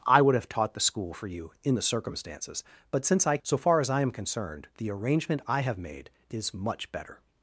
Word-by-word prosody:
I - - +9
would 140 -2 +7
have 120 - -2
taught 110 -1 0
the - - -11
school 100 -4 +2
for 105 +5 -9
you, 85 -3 -10
in 135 -3 +3
the 110 - -2
circumstances, - - -3 0.3
but 135 -1 -1
since 185 +1 +5
I 145 0 +4
so 145 - +1
far 165 +2 +5
as 135 -2 0
I 135 +1 +2
am 130 - +1
concerned, 95 -9 -6
the 110 -2 -5
arrangement 145 - 0
I 140 - +1
have 125 -6 -2
made 75 -7 -12 0.2
is 110 -3 -4
much - - -5
better. - - -10
120 Hz, 225 wpm, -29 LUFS, 100-140 Hz, 0.3 s, I